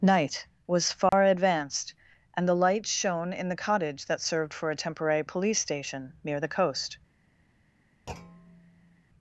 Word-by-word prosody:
Night 185 Hz, -7 st, +3 dB, 0.2 s
was 175 Hz, 0 st, +3 dB
far 195 Hz, 0 st, +4 dB
advanced 185 Hz, -7 st, +2 dB, 0.4 s
and 180 Hz, +1 st, 0 dB
the 180 Hz, -, +5 dB
lights 185 Hz, +4 st, +3 dB
shone 175 Hz, -3 st, 0 dB
in 185 Hz, -1 st, -5 dB
the 180 Hz, -1 st, -5 dB
cottage 160 Hz, -10 st, -1 dB
that -, -, -1 dB
served 160 Hz, -2 st, -1 dB
for 160 Hz, -1 st, -3 dB
a 155 Hz, -, -4 dB
temporary 155 Hz, -2 st, 0 dB
police 195 Hz, +6 st, 0 dB
station 140 Hz, 0 st, -5 dB
near 145 Hz, -2 st, -3 dB
the 160 Hz, +1 st, -3 dB
coast. -, -, -1 dB
175 Hz, 135 wpm, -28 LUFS, 155-190 Hz, 0.4 s, the